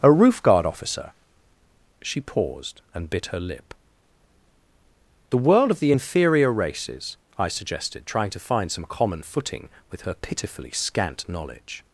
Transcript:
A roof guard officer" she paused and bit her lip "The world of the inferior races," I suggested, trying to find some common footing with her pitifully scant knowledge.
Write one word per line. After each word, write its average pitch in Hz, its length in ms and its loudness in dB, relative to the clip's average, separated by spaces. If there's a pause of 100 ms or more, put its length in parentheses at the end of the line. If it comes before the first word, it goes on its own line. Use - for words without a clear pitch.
A 139 80 12
roof 226 300 6
guard 92 240 6
officer" - 460 -6 (880)
she - 180 -6
paused 71 640 -6 (140)
and 82 120 -8
bit 90 200 -4
her 92 120 -6
lip 87 360 -10 (1500)
"The 131 80 2
world 190 320 4
of 185 100 0
the 147 120 2
inferior 147 640 4
races," 78 640 -6 (200)
I 92 120 0
suggested, - 580 -8
trying 104 240 -2
to - 140 -14
find 104 260 -2
some 82 140 -8
common 87 380 -2
footing - 480 -8 (220)
with - 120 -14
her - 180 -6
pitifully - 520 -8
scant - 560 -4
knowledge. 73 540 -12 (100)